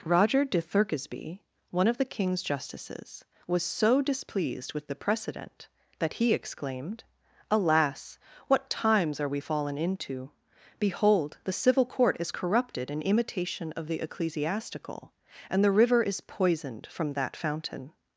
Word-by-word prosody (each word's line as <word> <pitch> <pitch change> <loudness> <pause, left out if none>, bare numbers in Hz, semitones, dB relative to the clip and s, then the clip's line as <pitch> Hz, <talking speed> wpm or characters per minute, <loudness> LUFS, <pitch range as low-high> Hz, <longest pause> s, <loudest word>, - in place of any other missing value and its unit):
Roger 205 - +5
de 185 -11 +1
Thurkesby, 170 -1 -2 0.3
one 185 +3 +3
of 240 +1 +2
the 270 - +2
king's 185 -7 -1
justices, 145 -6 -7 0.2
was 175 0 +1
so 220 +9 +3
displeased 260 - -3
with 150 -1 -6
the 140 - -4
precedent, 210 +9 -4 0.3
that - - 0
he 235 -1 +3
exclaimed, 140 - -5 0.5
"Alas! 160 -8 +2 0.3
what 270 0 +3
times 205 -10 +2
are 145 -1 -1
we 140 +1 -2
fallen 145 0 -2
into? 150 -6 -4 0.5
Behold, 200 -5 +3
the 190 - -2
civil 255 +6 +4
court 245 0 +3
is 170 0 -2
corrupted 180 - -1
in 150 +1 -4
imitation 190 -5 -1
of 160 -1 -7
the 165 - -2
ecclesiastical, 165 +4 -4 0.4
and 195 +2 +3
the 200 - +6
river 235 +3 +6
is 200 -4 -2
poisoned 165 - -1
from 150 -4 -4
that 135 -2 -2
fountain." 155 -3 -5
180 Hz, 140 wpm, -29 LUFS, 150-215 Hz, 0.5 s, the